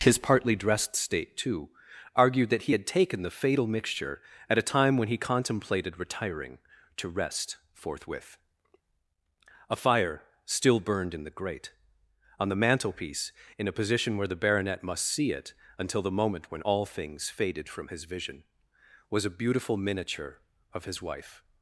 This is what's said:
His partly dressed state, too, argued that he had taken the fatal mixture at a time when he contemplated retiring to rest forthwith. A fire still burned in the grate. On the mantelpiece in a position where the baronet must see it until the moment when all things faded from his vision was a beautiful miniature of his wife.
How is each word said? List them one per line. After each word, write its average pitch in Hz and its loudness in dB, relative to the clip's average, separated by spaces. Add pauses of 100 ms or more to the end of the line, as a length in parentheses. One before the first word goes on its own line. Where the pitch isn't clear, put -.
His 123 8
partly 123 4
dressed 104 0
state, - -2
too, 85 -4 (440)
argued 127 6
that 113 4
he - 4
had 101 2
taken 175 2
the 90 -2
fatal 135 2
mixture 107 -4 (300)
at 113 6
a - 0
time 135 6
when 110 2
he 117 0
contemplated 104 -2
retiring 78 -6 (400)
to 95 -8
rest 87 -4 (160)
forthwith. - -10 (1300)
A 110 2
fire 101 2 (220)
still 117 4
burned 92 -2
in 78 -10
the 78 -14
grate. 90 -8 (680)
On 98 0
the 98 0
mantelpiece 107 0 (260)
in 101 -2
a 92 -4
position 110 0
where 101 0
the 90 -2
baronet 98 0
must 92 -4
see 139 -2
it - -8 (240)
until 92 -2
the 95 0
moment 101 0
when 80 -10
all 101 0
things 76 -8
faded 87 -4
from 73 -12
his 82 -12
vision 82 -10 (680)
was 104 0
a 90 -4
beautiful 120 0
miniature 95 -4 (320)
of 90 -8
his 92 -8
wife. 71 -10 (200)